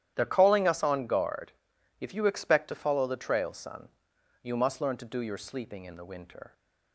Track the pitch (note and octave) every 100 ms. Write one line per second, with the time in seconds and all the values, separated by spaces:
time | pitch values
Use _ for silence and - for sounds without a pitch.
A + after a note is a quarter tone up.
0 | _ - A#2+ - G3 G#3 F#3 D#3+ D3+ C#3
1 | A#2 G#2 F2 - - _ _ _ _ _
2 | B2+ G3 G#3 G3 - D3+ - D#3 D3 C#3+
3 | C3 B2+ - A#2 F2 - - - - _
4 | _ _ _ _ B2 A#2+ C3 - C#3+ B2
5 | A2+ B2+ A2+ G2 - C3+ A2+ G2 F2+ F2
6 | F2 F2+ F2 - - _ _ _ _